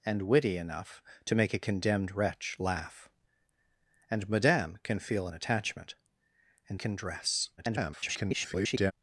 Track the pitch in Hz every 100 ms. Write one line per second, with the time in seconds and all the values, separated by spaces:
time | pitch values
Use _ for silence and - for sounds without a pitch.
0 | - 104 95 143 120 90 85 78 92 -
1 | - - - 113 110 104 - 98 107 104
2 | 92 101 101 - - - 92 90 78 -
3 | - _ _ _ _ _ _ _ _ _
4 | _ 110 98 107 127 165 80 92 - 104
5 | - 104 90 85 - 113 - - - -
6 | _ _ _ _ _ _ _ 98 110 98
7 | 98 87 - - - - 117 107 85 76
8 | - - 101 87 - 90 101 123 98 -